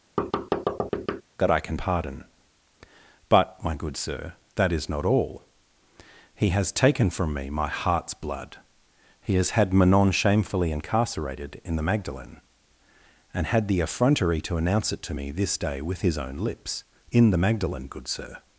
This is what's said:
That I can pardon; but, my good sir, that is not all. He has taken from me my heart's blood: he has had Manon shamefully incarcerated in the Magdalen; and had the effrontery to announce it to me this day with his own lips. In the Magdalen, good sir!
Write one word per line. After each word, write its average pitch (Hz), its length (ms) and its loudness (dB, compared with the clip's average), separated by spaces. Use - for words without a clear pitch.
That 90 120 2
I 78 100 4
can 82 160 -6
pardon; 78 520 -4
but, 95 360 4
my 82 100 0
good 76 220 -6
sir, 78 380 -8
that 95 160 2
is 80 180 0
not 76 160 -4
all. 104 380 0
He 104 180 0
has 95 200 0
taken 127 400 4
from 80 240 -2
me 69 160 -6
my 76 160 -2
heart's - 480 -2
blood: 71 440 -8
he 104 140 0
has 92 160 2
had 101 220 2
Manon 95 400 6
shamefully 95 580 2
incarcerated 76 960 -4
in 85 100 -2
the 78 80 0
Magdalen; 78 580 -4
and 87 160 -2
had 113 180 0
the 98 140 2
effrontery 85 600 2
to 82 160 -4
announce 90 340 0
it - 100 -8
to - 120 -6
me 71 180 -6
this 90 260 -2
day 71 280 -4
with 87 200 -4
his 82 160 2
own 67 200 -8
lips. - 440 -6
In 117 180 6
the 90 80 4
Magdalen, 92 480 0
good 65 220 -10
sir! - 340 -10